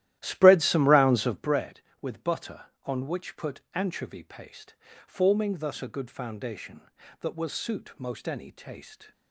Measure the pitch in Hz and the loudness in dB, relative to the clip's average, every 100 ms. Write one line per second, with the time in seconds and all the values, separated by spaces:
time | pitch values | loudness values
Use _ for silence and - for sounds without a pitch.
0 | _ _ - - 185 185 - 165 139 147 | _ _ -12 8 8 8 4 2 6 8
1 | 135 120 127 104 147 143 92 - _ _ | 8 4 0 -4 -4 -4 -4 -18 _ _
2 | 131 104 170 170 - - - _ - 131 | -10 -6 -6 -6 -8 -18 -20 _ -8 -6
3 | 135 180 - - 151 135 _ 175 196 - | -6 -8 -10 -10 -10 -10 _ -6 -6 -6
4 | 123 92 82 - 76 - - _ _ - | -10 -12 -16 -18 -18 -20 -20 _ _ -20
5 | - - 185 208 208 180 151 - 123 143 | -20 0 2 2 -2 -4 -6 -6 -8 -8
6 | 127 - 123 107 120 104 - - _ _ | -10 -10 -10 -8 -8 -10 -14 -18 _ _
7 | - - 160 165 160 - - 214 - - | -20 -8 -8 -6 -8 -6 -6 -8 -8 -10
8 | 123 117 170 135 - - - 87 - - | -10 -8 -8 -8 -12 -18 -16 -16 -18 -20
9 | - _ _ | -20 _ _